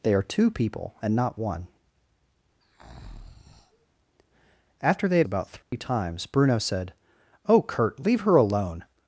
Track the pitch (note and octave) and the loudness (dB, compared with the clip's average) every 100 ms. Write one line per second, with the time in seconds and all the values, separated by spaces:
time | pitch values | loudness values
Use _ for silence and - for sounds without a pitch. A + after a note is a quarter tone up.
0 | A2+ G2 - - A3+ - A2 - - _ | 2 0 0 0 0 0 -4 -4 -12 _
1 | G#2+ A2+ B2 - F2+ E2+ F2 _ _ _ | -2 0 -2 -4 -6 -6 -10 _ _ _
2 | _ _ _ _ _ _ _ _ - - | _ _ _ _ _ _ _ _ -20 -20
3 | - - - - - - _ A4+ _ _ | -18 -18 -20 -20 -20 -20 _ _ _ _
4 | _ _ _ _ _ _ _ _ C3+ F#3 | _ _ _ _ _ _ _ _ 0 0
5 | G3 F3 G#2+ G2 - - _ B2 - A#2+ | 2 2 2 -2 -6 -14 _ -10 -2 -2
6 | F2 E2+ - C3+ C#3 A#2 - F#2 F2+ _ | -2 -6 -2 2 4 2 0 -4 -6 _
7 | _ _ _ _ - A3 - - A2 - | _ _ _ _ 2 2 2 -2 -2 0
8 | E3 A#3+ G3+ E3 G#2+ G2+ F#2 E2+ - _ | -2 0 4 6 6 2 -2 -8 -14 _